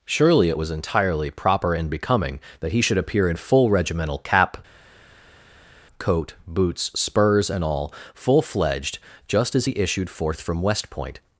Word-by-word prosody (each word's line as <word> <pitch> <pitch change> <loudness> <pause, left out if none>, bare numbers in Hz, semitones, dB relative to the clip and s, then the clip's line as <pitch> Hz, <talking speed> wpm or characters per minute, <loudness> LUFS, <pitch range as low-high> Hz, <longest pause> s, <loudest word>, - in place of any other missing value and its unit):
Surely 155 - +5
it 80 - -2
was 80 +1 -4
entirely 80 -1 -1
proper 90 +3 0
and 80 -2 -4
becoming 80 - -1 0.2
that - - -4
he 120 - +2
should 105 - +3
appear 95 0 +1
in 85 - -2
full 130 +8 +4
regimental 80 -6 -1
cap, - - +3 1.4
coat, 80 -3 -2
boots, 90 0 -1
spurs, 105 -1 +3
and 95 -4 -3
all, 75 -2 -3 0.2
full - - +3
fledged, - - -3 0.3
just 120 +4 0
as 125 -2 +2
he 130 +1 -2
issued 95 -2 -1
forth 80 -2 -5
from 85 0 -4
West 105 +2 -1
Point. - - -10
90 Hz, 160 wpm, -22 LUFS, 80-105 Hz, 1.4 s, Surely